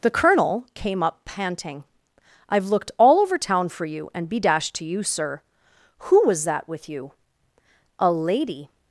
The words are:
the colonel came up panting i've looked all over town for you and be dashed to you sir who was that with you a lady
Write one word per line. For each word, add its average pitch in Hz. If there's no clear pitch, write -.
the 233
colonel 247
came 190
up 165
panting 175
i've 202
looked 208
all 269
over 370
town 180
for 170
you 156
and 170
be 220
dashed 160
to 160
you 185
sir 151
who 403
was 175
that 156
with 160
you 143
a 180
lady 170